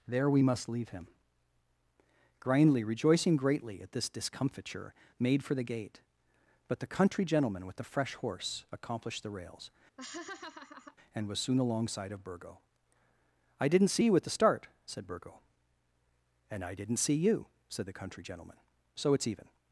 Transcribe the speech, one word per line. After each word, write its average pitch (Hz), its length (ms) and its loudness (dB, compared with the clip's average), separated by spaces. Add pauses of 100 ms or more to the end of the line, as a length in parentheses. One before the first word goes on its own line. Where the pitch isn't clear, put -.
There 127 220 2
we 139 140 6
must 127 280 2
leave 117 200 -4
him. 87 180 -14 (1300)
Grindley, 131 460 6
rejoicing 156 500 4
greatly 131 460 0
at 92 100 -16
this - 160 -4
discomfiture, - 880 -6 (240)
made 135 260 2
for 151 100 -4
the 127 100 -2
gate; 117 360 -8 (680)
but - 120 -4
the - 60 -6
country 196 400 2
gentleman 123 400 0
with 92 100 -10
the 127 80 -10
fresh - 320 -4
horse - 560 -6
accomplished - 520 -8
the 107 60 -6
rails, 87 420 -14 (1400)
and 107 120 -6
was 101 120 -6
soon 131 200 2
alongside 113 520 -2
of 98 140 -12
Burgo. 87 340 -14 (960)
"I 139 120 2
didn't 190 180 6
see - 160 2
you 220 140 6
at - 60 4
the - 120 -6
start," 185 320 2 (180)
said 98 220 -10
Burgo. 87 320 -12 (1080)
"And 101 120 -6
I 90 140 -8
didn't 101 220 -4
see - 160 0
you," 175 340 2 (220)
said 98 160 -6
the 95 100 -14
country 92 260 -10
gentleman; 87 360 -14 (380)
"so 143 180 2
it's 131 140 0
even." - 200 -6 (240)